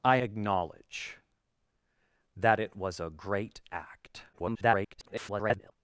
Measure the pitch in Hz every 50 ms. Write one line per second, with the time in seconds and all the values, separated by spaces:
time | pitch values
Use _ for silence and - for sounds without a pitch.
0 | - 127 131 127 123 107 104 110 104 104 98 92 85 78 - - - _ - -
1 | - - - - _ _ _ _ _ _ _ _ _ _ _ _ _ _ _ _
2 | _ _ _ _ _ _ _ 98 104 113 110 107 110 95 - 101 95 95 87 -
3 | 85 82 80 76 - 95 101 98 85 71 _ - - - - 87 - - - _
4 | - - - - - - _ - 87 87 117 - 101 117 110 98 101 _ - -
5 | - - - - - - 101 101 104 107 107 95 - - _ _